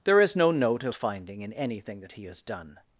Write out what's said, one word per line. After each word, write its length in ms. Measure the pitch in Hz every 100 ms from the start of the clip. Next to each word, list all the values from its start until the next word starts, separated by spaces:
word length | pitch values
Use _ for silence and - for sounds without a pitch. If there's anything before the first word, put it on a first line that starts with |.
There 160 | - 202
is 160 | 202
no 160 | 185 165
note 320 | 160 120 120
of 120 | 131
finding 480 | - 113 98 90 101
in 100 | 104
anything 460 | 113 131 107 104 101
that 100 | 92
he 140 | - 95
has 160 | -
done. 360 | - 95 80 73 _